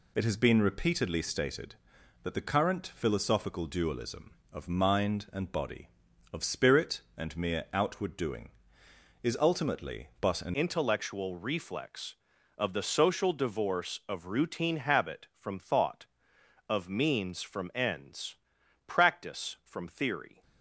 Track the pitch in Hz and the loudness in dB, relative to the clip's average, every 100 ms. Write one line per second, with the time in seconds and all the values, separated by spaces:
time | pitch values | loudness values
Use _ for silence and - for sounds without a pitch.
0 | _ 110 113 104 120 113 101 - 170 165 | _ -2 0 4 6 8 6 4 -2 0
1 | 101 82 - - 71 - - - _ - | 0 0 -2 -2 -2 -4 -12 -16 _ -20
2 | - _ - - - 147 170 185 - - | -20 _ -6 -6 0 2 2 0 -8 -2
3 | 113 104 - 107 95 90 80 90 82 65 | 0 2 2 0 0 -6 -4 0 -2 -2
4 | 58 - - - _ - 85 90 95 101 | -8 -12 -18 -20 _ -14 -4 2 4 4
5 | 104 104 - 98 92 78 65 - - _ | 2 -2 -6 -8 -4 -4 -4 -10 -16 _
6 | _ _ - 85 - - 127 139 170 - | _ _ -14 -8 -6 4 6 6 4 -8
7 | _ - 80 82 85 82 - 98 104 - | _ -8 -8 -2 -2 -2 -2 -2 -2 -2
8 | 98 - 80 58 58 - _ _ - - | -8 -4 -4 -4 -12 -20 _ _ -20 -20
9 | _ _ 120 117 160 175 147 80 71 57 | _ _ -2 4 2 4 -2 -2 -6 -10
10 | - _ 98 87 87 90 175 170 127 104 | -14 _ 0 0 -2 -2 0 0 0 0
11 | - 98 95 87 107 160 - 82 64 - | -2 -6 -6 -4 -4 -4 -4 -10 -10 -12
12 | - - _ _ _ - 104 98 - - | -14 -14 _ _ _ -4 -2 -2 -2 4
13 | 170 170 185 147 127 104 101 90 85 - | 4 4 -2 0 -2 0 -2 -2 -4 -10
14 | - 95 85 113 165 - 170 165 131 139 | -8 -8 -4 -2 -2 -2 -4 -2 2 2
15 | 87 73 - _ 107 95 - 135 78 - | 2 -8 -14 _ -8 -8 0 2 2 -2
16 | - _ _ _ _ _ - 107 87 101 | -20 _ _ _ _ _ -2 -2 0 -2
17 | 156 127 90 87 - 101 90 123 123 76 | 0 0 -2 -8 -8 -8 -6 -2 -2 -2
18 | 69 - - - _ _ _ _ - - | -10 -12 -12 -14 _ _ _ _ -2 4
19 | 175 - 82 - - - _ 95 87 - | 4 4 -12 -10 -12 -14 _ -10 -10 -4
20 | 135 82 - - _ _ | -4 -4 -10 -20 _ _